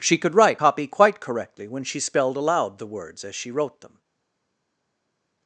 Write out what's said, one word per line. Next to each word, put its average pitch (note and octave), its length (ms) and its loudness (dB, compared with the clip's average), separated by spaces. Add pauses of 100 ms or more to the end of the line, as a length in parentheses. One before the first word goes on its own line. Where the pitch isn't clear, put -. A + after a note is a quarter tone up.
She E3+ 160 2
could D#3 160 -2
write F#3 280 4
copy D3 320 2
quite G3+ 340 4
correctly G#2+ 480 -8
when B2+ 160 -10
she C#3+ 160 -8
spelled C3 380 0
aloud C#3 400 -2
the A2+ 80 -14
words F2 380 -12
as G2 100 -12
she - 160 -10
wrote C#3 320 -6
them. - 160 -20 (1500)